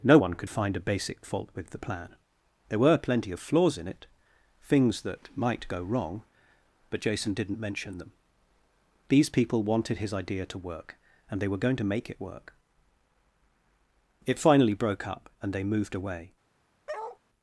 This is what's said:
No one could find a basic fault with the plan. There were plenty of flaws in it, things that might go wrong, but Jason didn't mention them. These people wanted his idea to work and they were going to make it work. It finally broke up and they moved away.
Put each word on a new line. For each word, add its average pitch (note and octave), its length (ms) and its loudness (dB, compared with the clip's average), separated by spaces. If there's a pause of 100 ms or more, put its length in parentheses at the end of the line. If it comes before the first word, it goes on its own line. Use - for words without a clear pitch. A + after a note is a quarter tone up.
No C#3 140 10
one F#2 200 6
could - 160 -8
find G2+ 280 -2
a F2 40 -4
basic - 440 -4
fault - 300 -6
with F2+ 160 -12
the - 80 -12
plan. F2+ 300 -8 (600)
There G#2+ 100 0
were C#3+ 200 6
plenty A#2+ 320 -2
of E2+ 100 -8
flaws D#3 380 2
in E2+ 80 -10
it, - 200 -12 (560)
things C3 400 4
that - 320 -10
might A#2 340 -2
go F2+ 120 -6
wrong, F#2+ 420 -4 (680)
but F#2+ 100 -4
Jason G#2+ 320 -2
didn't G2+ 280 -4
mention G2+ 380 -8
them. E2 120 -14 (1000)
These C#3+ 200 6
people A#2 340 2
wanted A2 340 0
his G#2 160 -6
idea F#2+ 340 -4
to - 120 -12
work F2 380 -12 (340)
and G2 100 -4
they G2+ 80 0
were G2 80 0
going B2 200 0
to A#2+ 80 -2
make G2+ 260 -2
it - 100 -12
work. - 340 -12 (1700)
It C3 140 0
finally C#3 360 6
broke G#2 320 -2
up - 220 -10 (120)
and G2+ 120 -4
they G2 100 -4
moved G#2 320 -2
away. F#2 360 -8 (1120)